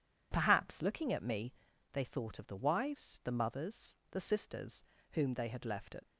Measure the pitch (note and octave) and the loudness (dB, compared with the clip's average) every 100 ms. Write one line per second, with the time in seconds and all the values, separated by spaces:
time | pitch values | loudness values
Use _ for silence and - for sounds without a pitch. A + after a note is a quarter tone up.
0 | _ _ _ E3+ D#3 F#3+ - - F3 - | _ _ _ 2 6 4 4 0 0 0
1 | D#4 C#3 A2 G#2+ A#2+ - _ _ _ C#3+ | -2 0 0 -2 -4 -10 _ _ _ -4
2 | C3 - A2+ - G2+ G2 C3+ F3+ C#4+ D4 | -2 -4 -4 -8 -8 -2 0 2 0 -4
3 | - - - A#2+ A2+ C3+ E3+ - - - | -6 -4 -4 0 0 -2 -4 0 -2 -4
4 | _ F#3+ - G#3+ - G#2 G#2 - - _ | _ 2 4 4 0 -4 -4 -4 -6 _
5 | _ - C#3 B2 A#2 A#2+ A#2 G2+ - G#2 | _ 0 0 0 -4 -4 -4 -4 -6 -14
6 | _ | _